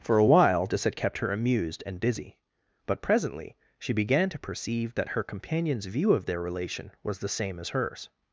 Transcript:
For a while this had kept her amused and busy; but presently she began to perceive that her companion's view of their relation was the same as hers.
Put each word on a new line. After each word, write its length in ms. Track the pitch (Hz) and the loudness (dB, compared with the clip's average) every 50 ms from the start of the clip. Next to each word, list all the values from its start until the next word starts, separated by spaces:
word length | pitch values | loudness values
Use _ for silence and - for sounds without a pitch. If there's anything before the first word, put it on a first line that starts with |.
For 160 | - - 113 | 2 4 6
a 80 | 107 107 | 6 8
while 420 | 113 143 180 170 104 92 85 92 | 8 8 8 8 6 4 2 2
this 180 | 104 110 101 - | 0 -2 0 0
had 120 | 110 - | -2 -2
kept 220 | - - 101 - - | 0 -4 -2 -2 -2
her 120 | 117 98 | -4 -4
amused 540 | 101 104 117 123 127 113 85 80 82 - - | -2 0 2 2 2 2 0 -2 -4 -8 -8
and 140 | 98 95 87 | -8 -6 0
busy; 400 | 110 123 113 - 80 - _ _ _ _ _ _ _ _ _ _ _ | 0 0 0 0 -8 -12 _ _ _ _ _ _ _ _ _ _ _
but 160 | - 98 - | -4 -4 -2
presently 540 | - - 208 233 185 117 69 78 80 - - _ _ _ _ _ | 2 2 2 2 2 -2 -6 -8 -10 -12 -14 _ _ _ _ _
she 140 | - - | -4 -2
began 360 | 113 104 104 107 127 156 190 190 | 0 0 2 2 2 2 2 0
to 100 | - - | -4 -8
perceive 560 | - - 92 - - - 117 117 117 113 - | -8 -8 -8 -8 -6 -4 -2 -2 -2 -2 -2
that 140 | - 92 - | -4 -4 -2
her 140 | - 120 101 | -4 -4 -4
companion's 640 | - 107 95 - - 160 165 170 160 139 110 95 | -4 -8 -10 -6 -4 -4 -2 0 -2 -2 -4 -4
view 260 | 92 101 131 185 220 | -4 -4 0 2 4
of 120 | 165 104 90 | 2 2 2
their 160 | - 87 87 | -2 -4 -2
relation 520 | 87 87 87 90 90 87 - - 92 87 - _ | -2 -4 -4 -4 -4 -6 -6 -10 -10 -14 -16 _
was 160 | _ 107 101 - | _ -6 -6 -4
the 100 | - 98 | -4 -6
same 300 | - - 107 98 90 85 | -4 -4 -4 -6 -6 -8
as 120 | 87 - | -10 -6
hers. 380 | - 131 120 - - - - - _ _ _ _ | -4 -4 -4 -4 -6 -12 -18 -18 _ _ _ _